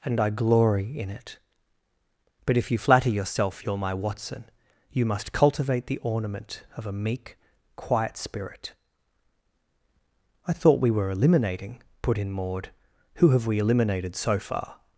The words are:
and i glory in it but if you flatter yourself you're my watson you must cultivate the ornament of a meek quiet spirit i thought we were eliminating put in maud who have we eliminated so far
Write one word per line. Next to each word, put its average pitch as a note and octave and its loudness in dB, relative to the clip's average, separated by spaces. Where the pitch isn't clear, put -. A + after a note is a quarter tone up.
and A#2+ 0
i G#2+ 2
glory A2+ 2
in F#2+ -6
it - -14
but B2 2
if A#2+ -2
you A#2 0
flatter B2+ 4
yourself G2+ -2
you're G2+ -4
my G2 -2
watson G#2 -6
you B2 0
must G#2+ -4
cultivate C3+ 2
the C3+ -6
ornament A2 -6
of A2 -10
a G2 -6
meek G#2+ -6
quiet - -2
spirit - -10
i F3 -2
thought C#3 4
we B2 4
were G2+ 0
eliminating A2 0
put A2+ 0
in G2+ -4
maud F#2 -6
who E3 6
have B2 2
we A2 0
eliminated G#2 2
so G#2 -2
far - -8